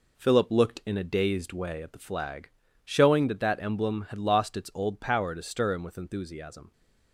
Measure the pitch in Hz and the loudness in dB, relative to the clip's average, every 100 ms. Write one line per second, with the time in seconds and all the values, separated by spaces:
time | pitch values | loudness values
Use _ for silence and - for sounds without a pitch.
0 | _ _ 131 127 - 113 113 - - 101 | _ _ 4 4 4 2 2 0 -6 -4
1 | 87 98 98 98 85 90 90 80 80 - | -2 0 0 0 -6 -8 -8 -8 -12 -18
2 | - 90 73 71 78 _ _ _ - - | -8 -6 -6 -10 -16 _ _ _ -4 6
3 | 143 151 135 101 110 - 104 104 107 107 | 6 6 2 0 -2 -2 -2 -2 -2 -2
4 | 101 104 104 104 107 101 - 95 104 101 | -6 -4 2 2 2 -8 -8 -4 -4 -4
5 | - 120 92 85 - - 110 90 85 - | -2 0 0 -6 -8 -2 -2 -2 -6 -10
6 | 87 101 85 78 78 76 - _ _ _ | -8 -8 -8 -12 -14 -16 -20 _ _ _
7 | _ | _